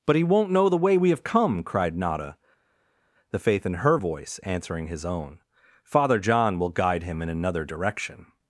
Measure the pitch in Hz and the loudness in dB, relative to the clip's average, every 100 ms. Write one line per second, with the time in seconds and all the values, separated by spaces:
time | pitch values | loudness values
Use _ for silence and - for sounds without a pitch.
0 | - 151 170 208 202 185 196 175 190 190 | 2 2 4 2 4 4 4 4 4 4
1 | 180 160 - 226 214 92 82 101 90 82 | 4 2 0 2 2 0 -2 0 0 0
2 | 87 76 73 - _ _ _ _ _ _ | -2 -4 -8 -14 _ _ _ _ _ _
3 | _ _ _ 101 - 101 - 87 139 160 | _ _ _ -2 0 0 -2 0 0 0
4 | 87 76 - - 98 90 - 82 80 82 | -2 -8 -12 -12 -6 -6 -6 -8 -8 -8
5 | 85 87 73 73 _ _ _ _ _ 147 | -6 -6 -8 -16 _ _ _ _ _ 0
6 | 143 113 95 117 110 90 87 85 92 90 | 2 0 2 2 2 0 -2 0 0 -2
7 | 85 80 82 82 90 85 76 78 107 - | -4 -6 -6 -4 -2 -4 -6 -6 -6 -6
8 | - 117 - _ | -12 -14 -20 _